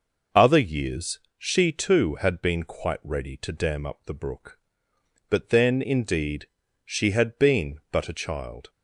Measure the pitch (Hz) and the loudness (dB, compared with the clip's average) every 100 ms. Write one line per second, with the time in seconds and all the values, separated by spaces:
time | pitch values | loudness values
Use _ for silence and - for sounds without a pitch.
0 | _ _ _ 101 123 151 95 76 67 64 | _ _ _ 6 6 6 2 -4 -4 -6
1 | - - _ _ - - 175 - - 185 | -8 -12 _ _ -2 0 0 -2 0 2
2 | 87 71 95 85 87 85 80 - 87 78 | 2 0 -2 0 -2 -2 -4 -6 -6 -6
3 | 73 73 67 67 - 80 82 73 71 - | -6 -6 -6 -10 -10 -4 -4 -2 -8 -10
4 | - 76 69 64 - _ _ _ _ _ | -12 -8 -8 -8 -14 _ _ _ _ _
5 | _ _ _ 101 _ 117 123 131 127 131 | _ _ _ -4 _ 2 4 0 0 -2
6 | 113 82 73 73 - _ _ _ - - | 0 -2 -2 -6 -10 _ _ _ -12 -2
7 | 107 101 113 - 143 127 73 73 _ 82 | 0 2 0 4 4 4 -2 -8 _ -4
8 | - 80 - 73 62 58 - _ | -4 -10 -8 -8 -8 -14 -20 _